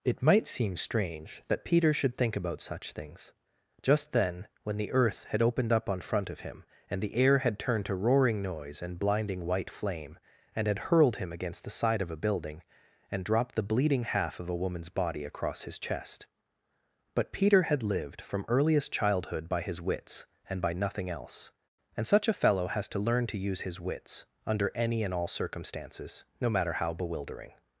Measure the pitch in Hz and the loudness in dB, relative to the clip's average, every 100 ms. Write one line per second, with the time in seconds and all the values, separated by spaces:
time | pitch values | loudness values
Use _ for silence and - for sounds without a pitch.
0 | - 113 139 208 - - 107 87 - 113 | -2 2 4 4 2 -2 -2 -2 -2 -2
1 | 90 80 78 - - - - 175 160 147 | -2 -6 -12 -16 -2 -2 4 4 4 2
2 | 131 - 120 107 87 78 - 82 - - | 0 2 0 0 -2 -4 -6 -8 -8 -8
3 | 76 80 - _ _ _ _ _ - 151 | -10 -14 -20 _ _ _ _ _ 2 2
4 | - 123 92 90 - _ - 104 107 131 | 4 2 2 -2 -12 _ -4 -2 2 4
5 | 120 - - - 117 120 117 113 - 92 | 4 0 -4 2 2 2 2 2 2 -4
6 | - - 92 80 78 - - _ _ 95 | 0 -2 -2 -6 -8 -10 -18 _ _ -2
7 | 101 120 131 139 120 107 - 113 98 95 | 0 4 4 6 2 0 -2 -2 0 0
8 | 110 139 131 107 98 80 73 73 90 87 | 4 4 4 2 -2 -4 -8 -6 -6 0
9 | 101 104 107 92 87 95 - - 101 85 | 2 2 0 -2 0 0 -2 -4 -4 -4
10 | 73 78 _ _ _ - 107 101 - 165 | -8 -14 _ _ _ -2 0 0 4 6
11 | 139 - 87 87 90 - 117 - 113 113 | 6 4 -6 -4 -6 -6 -8 -2 0 0
12 | 87 80 104 95 80 78 _ _ _ _ | -2 0 0 0 -4 -10 _ _ _ _
13 | _ 98 90 110 127 - 101 113 147 131 | _ -6 2 2 2 -2 2 2 4 2
14 | 117 101 82 - 87 87 92 87 85 - | 0 0 -2 -4 -4 -2 -2 -4 -4 -2
15 | 87 78 73 - 78 - - - - - | -2 -2 -6 -4 -4 -4 -10 -10 -6 -6
16 | - - - _ _ _ _ _ _ _ | -6 -18 -20 _ _ _ _ _ _ _
17 | _ - - - 196 196 160 147 110 92 | _ -2 -2 2 6 6 4 0 2 0
18 | 73 - - 101 95 123 156 156 - - | -2 -10 -6 -4 2 2 4 2 2 0
19 | 104 95 - 82 85 87 85 85 87 85 | 2 2 0 -6 -2 -2 -2 -4 -2 -2
20 | - - - _ - 95 87 87 98 - | -4 -10 -12 _ -6 -2 0 0 -2 -2
21 | 92 78 62 - - _ _ _ _ - | -6 -6 -8 -14 -16 _ _ _ _ -6
22 | 110 208 - 202 117 95 90 107 - 107 | 2 4 2 2 2 4 0 -4 -2 -2
23 | 104 120 120 101 98 92 92 87 87 76 | 0 0 0 -2 -2 -2 -4 -6 -6 -6
24 | - - - _ - 107 101 - 117 117 | -8 -10 -12 _ -4 0 0 0 -2 0
25 | 101 90 87 - 90 85 80 82 71 - | 0 -2 -4 -4 -4 -4 -8 -8 -10 -10
26 | 73 - - _ 123 104 85 82 82 85 | -10 -10 -14 _ 0 2 0 0 -2 -2
27 | 87 80 71 60 53 - _ _ | -4 -4 -6 -10 -12 -18 _ _